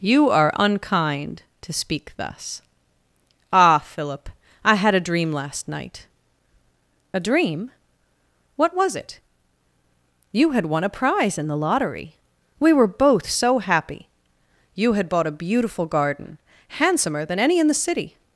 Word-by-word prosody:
"You 265 +7 +5
are 155 -1 +4
unkind 165 -8 -1 0.2
to - - -13
speak - - -5
thus. - - -10 0.9
Ah, 175 -4 +8
Philip, 145 -1 -10 0.4
I 220 - +7
had 210 -1 +3
a 180 -2 0
dream 170 -2 -1
last 145 -1 -7
night." 75 -5 -11 1.1
"A 190 - -1
dream 215 - -1 0.9
what 330 +5 +1
was 380 -1 0
it?" - - -12 1.1
"You 295 +8 +2
had 225 -6 0
won 160 +1 -2
a 200 - 0
prize 220 - 0
in 150 - -5
the 150 -1 -4
lottery; 235 - -3 0.4
we 320 +2 +6
were 250 -6 +5
both 215 - +2
so 250 +2 +2
happy! 175 -7 -2 0.6
you 230 +4 +1
had 200 -3 -1
bought 170 -1 0
a 150 -1 -7
beautiful 200 +1 -2
garden, 150 0 -3 0.3
handsomer 285 - 0
than 180 +3 -5
any 305 - +3
in 315 - +3
the 300 -1 +2
city. 345 +3 -3
190 Hz, 145 wpm, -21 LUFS, 155-260 Hz, 1.1 s, Ah